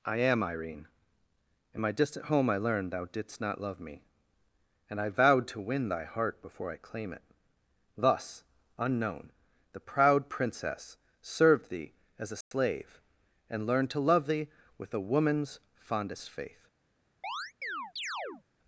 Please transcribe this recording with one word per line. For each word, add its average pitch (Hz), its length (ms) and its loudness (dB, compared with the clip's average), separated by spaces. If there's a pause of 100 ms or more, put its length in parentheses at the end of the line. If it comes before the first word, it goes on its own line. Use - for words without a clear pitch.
I 110 140 -2
am 123 240 4
Irene. 80 460 -4 (880)
In - 60 -4
my 107 120 0
distant - 340 0
home 139 220 4
I 104 80 4
learned 101 340 0
thou 90 140 -4
didst - 360 -8
not 104 200 -4
love 95 220 -6
me, 78 200 -14 (880)
and 104 100 -6
I 104 120 -2
vowed 127 380 6
to 113 120 -10
win 117 300 -2
thy 85 140 -2
heart 113 380 -4
before 92 300 -8
I 80 40 -8
claim 110 360 -10
it. - 100 -12 (760)
Thus, - 460 2 (340)
unknown, 113 540 -2 (420)
the 98 60 -12
proud 143 500 4
princess - 680 -4 (220)
served - 520 4
thee 85 220 -8 (260)
as 110 120 -6
a 107 60 -8
slave, - 640 -4 (480)
and 107 160 -2
learned 131 260 2
to 147 80 -2
love 151 280 4
thee 151 220 -2 (280)
with - 160 -10
a 117 60 -2
woman's 147 600 0 (160)
fondest 104 540 -6
faith. - 320 -12 (2000)